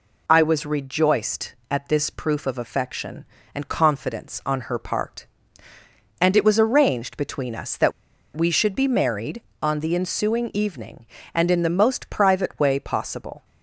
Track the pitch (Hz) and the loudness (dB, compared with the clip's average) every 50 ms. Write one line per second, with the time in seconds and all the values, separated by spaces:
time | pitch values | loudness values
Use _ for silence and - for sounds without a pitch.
0 | _ _ _ _ _ - 160 165 160 156 160 143 - 147 151 143 135 135 - 156 | _ _ _ _ _ 4 4 4 6 4 2 0 0 -4 -4 -4 -4 -6 0 2
1 | 160 147 147 120 101 - - - - - - _ _ _ 143 139 _ - 151 151 | 2 4 2 0 0 -6 -8 -8 -10 -14 -14 _ _ _ -4 -4 _ 0 0 0
2 | - - _ - - 160 151 143 - 135 123 127 117 - - 139 127 - - - | 0 -4 _ -4 -2 -2 -2 0 -2 -4 -4 -4 -8 -4 -2 -4 -4 -4 -6 -10
3 | - 107 107 139 - _ - - _ _ _ 135 143 _ - - 160 156 147 - | -10 -10 -10 -12 -16 _ -20 -20 _ _ _ -10 -8 _ 0 2 2 2 2 0
4 | - 135 117 95 - - - - - 139 135 131 120 - 127 117 _ - 117 113 | -6 -6 -6 -6 -10 -12 -16 -8 -4 -4 -4 -4 -2 -4 -6 -6 _ -2 -2 -2
5 | 110 - _ - - _ _ _ _ _ _ - - - - - - _ _ _ | -2 -4 _ -20 -20 _ _ _ _ _ _ -20 -20 -20 -20 -20 -20 _ _ _
6 | _ _ _ _ 180 185 185 208 180 214 202 214 220 220 233 294 294 185 131 120 | _ _ _ _ 0 4 4 4 4 4 4 4 2 4 4 4 4 4 2 -2
7 | 117 - - - 147 - - - 127 123 113 - - - - - 160 135 - _ | -6 -10 -6 -6 -6 -6 -4 -6 -6 -4 -6 -6 -8 -8 -2 0 0 0 0 _
8 | _ _ _ _ _ _ - 156 165 170 156 - - 214 196 262 269 269 254 196 | _ _ _ _ _ _ -4 -2 -2 0 0 0 0 -2 0 0 0 0 2 2
9 | 143 123 113 101 110 135 185 226 _ _ _ _ - 151 156 151 147 165 170 175 | 2 0 0 -2 -6 -6 -8 -10 _ _ _ _ -2 -2 0 0 0 0 0 0
10 | 185 - - - 214 214 226 240 240 233 - 202 214 208 175 139 101 - - - | -2 -2 -4 -2 0 0 0 0 -2 -2 -2 -2 -2 -2 -4 -8 -12 -12 -14 -18
11 | 113 _ - - - - _ 170 170 170 180 175 170 165 170 185 208 254 254 - | -20 _ -20 -20 -20 -6 _ 0 2 2 2 2 2 0 4 4 2 2 2 -2
12 | - _ - - 202 190 190 180 190 - - - 147 139 135 139 _ - - 110 | -10 _ -2 2 2 2 4 2 -2 -8 -2 0 0 2 2 0 _ -4 -4 -4
13 | - - - 117 - 73 - - _ _ _ _ | -4 -6 -10 -10 -10 -10 -14 -14 _ _ _ _